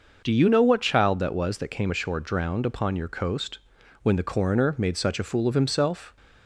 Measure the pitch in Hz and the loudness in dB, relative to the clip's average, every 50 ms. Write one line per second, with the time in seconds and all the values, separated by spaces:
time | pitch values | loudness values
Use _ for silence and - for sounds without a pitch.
0 | _ _ _ - _ - 113 117 160 214 226 226 240 240 240 226 - - - 120 | _ _ _ -8 _ 0 2 4 4 6 6 6 6 4 4 2 0 0 2 4
1 | 104 101 95 90 92 78 55 - 87 92 104 - - - - - 104 92 85 - | 4 4 2 2 0 -2 0 -2 -2 -2 -2 -4 -8 -10 -4 -2 -2 -2 -2 -2
2 | - 92 85 80 80 - 101 90 82 82 90 110 123 120 - - 110 98 95 90 | -4 -4 -4 -6 -4 -2 -2 -2 0 0 -2 -2 -2 -4 -2 -2 -2 -2 -2 -2
3 | 82 82 - - 95 87 98 - - - - - _ _ _ _ - - - _ | -4 -6 -6 -4 -2 -2 -2 -4 -6 -8 -10 -16 _ _ _ _ -20 -20 -20 _
4 | _ 110 101 90 87 - - 107 95 92 101 117 131 147 147 127 101 92 90 - | _ 2 2 2 0 -2 -2 -2 0 2 2 2 0 0 0 0 -2 -2 -2 0
5 | - 95 - - 101 - - 120 117 123 120 143 135 135 - - 147 151 175 - | -2 -2 -2 -4 -8 -4 -2 -2 -2 0 0 0 0 0 0 -2 -2 -2 -2 -8
6 | - - _ _ - _ _ _ _ | -12 -20 _ _ -20 _ _ _ _